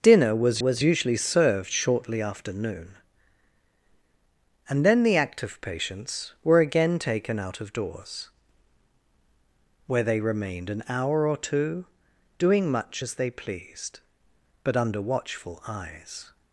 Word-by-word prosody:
Dinner 195 - +9
was 120 +1 +2
was 130 +2 +1
usually 150 -8 +3
served 100 - +3
shortly 115 -3 0
after 105 -1 -7
noon, 95 -4 -7 1.7
and 140 +4 +1
then 230 +4 +7
the 220 -7 +5
active 145 -5 -2
patients 95 - -6
were 165 +1 +7
again 165 +2 +3
taken 110 -3 -3
out 95 +1 -8
of 110 -1 -11
doors, - - -8 1.6
where 120 -2 +1
they 110 -1 +1
remained 105 -4 -4
an 105 +2 -6
hour 140 +5 +1
or 150 - +1
two 155 +5 -2 0.5
doing 185 -1 +4
much 120 +1 -3
as 125 -2 -6
they 125 -1 -2
pleased, 95 -6 -10 0.6
but 130 -2 0
under 110 -4 0
watchful 100 -7 -5
eyes. - - -11
120 Hz, 125 wpm, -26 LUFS, 105-150 Hz, 1.7 s, Dinner